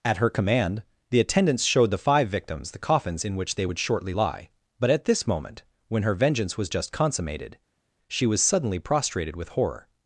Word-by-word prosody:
At 110 -3 +1
her 115 0 +2
command, 110 -1 +1 0.3
the 125 - +5
attendants 145 - +3
showed 120 -3 +5
the 105 - 0
five 145 +1 +4
victims 95 -6 -6
the - - -15
coffins 85 -2 0
in 105 -2 -5
which 95 -1 -3
they 95 -2 -2
would 90 -1 -5
shortly 95 -1 -1
lie; 95 -4 -2 0.3
but 125 +1 +2
at 155 - +2
this 235 - +2
moment, 90 -10 -4 0.3
when 110 -2 -1
her 105 -1 +1
vengeance 110 - +1
was 105 -5 -4
just - - -4
consummated, 90 - -3 0.5
she 125 - 0
was 105 -2 +3
suddenly 110 - +3
prostrated 90 - -2
with 85 -1 -10
horror. - - -3
105 Hz, 195 wpm, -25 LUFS, 90-125 Hz, 0.5 s, the